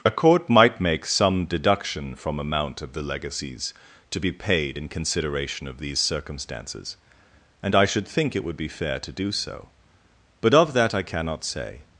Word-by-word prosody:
A - - +6
court 170 +1 +5
might 115 -2 +8
make 80 -4 0
some 95 -3 +3
deduction 80 -5 0
from 75 -2 -5
amount 75 -2 -3
of 65 - -11
the 75 0 -6
legacies 70 -1 -6 0.4
to - - -4
be - - 0
paid 75 -8 -1
in 75 0 -8
consideration 75 -4 -3
of 65 0 -13
these 70 -2 -2
circumstances, 70 -2 -4 0.6
and 100 +1 -2
I 100 0 +8
should 100 0 -1
think 150 -9 -1
it 100 - -2
would 85 -2 -7
be 80 -1 -5
fair - - -4
to - - -9
do 100 +2 -4
so. 100 - -5 0.7
But 115 +4 +5
of 155 -1 +7
that 115 -3 +3
I 95 - +1
cannot 80 -3 -5
say. - - -7
80 Hz, 180 wpm, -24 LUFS, 75-100 Hz, 0.7 s, might